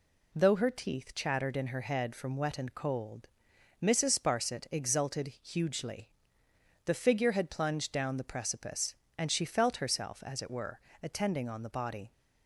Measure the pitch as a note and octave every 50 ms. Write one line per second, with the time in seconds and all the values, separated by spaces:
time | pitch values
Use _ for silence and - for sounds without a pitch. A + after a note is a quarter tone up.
0 | _ _ _ _ _ _ _ D#3+ F#3 G3 G#3 F3+ A3+ B3+ B3 - - - - C3
1 | - - - - - D#3 C3+ C3 C3+ C3+ B2+ C3+ C3 B2 B2+ C3 A#2+ - C#3+ C3
2 | B2 A#2 A#2+ - - C3 C3 C3+ D3 D3 - - C3 B2+ _ - - D3 C3 A#2+
3 | A2 G#2+ G#2+ A#2 - _ _ _ _ _ _ _ - _ _ _ E3 G3 A#3+ -
4 | C#4 C4+ - - - D#3 B2+ A2+ - - B2 A2+ - - - D#3 C3+ A#2+ - D3+
5 | C#3+ C#3 - D#3 C#3 C#3 - - _ - - E3+ E3+ D#3+ C3 - - A#2 G2+ -
6 | A2+ _ _ _ _ _ _ _ _ _ _ _ _ _ _ _ _ - E3 -
7 | - B3 B3 G#3 A#3+ A#3+ F#3+ G3 F#3 - - - D#3+ D#3 D3+ D#3 C#3+ - - C#3+
8 | C3+ C3 C3+ C3 C3 - - B2+ A2+ - - - - - - - - - - _
9 | _ _ _ - E3 D3+ - - F3 - - A3+ A3+ B3 - - C#3 B2+ - -
10 | G#2+ - - - - - C#3 - A2+ - B2 B2 A2 - - - _ - - -
11 | - D#3+ - - G3+ G3+ F3+ C#3 B2 A#2 A2+ A2 A2+ A2+ - B2+ B2 A#2+ A2+ G#2+
12 | G2 A2 _ _ _ _ _ _ _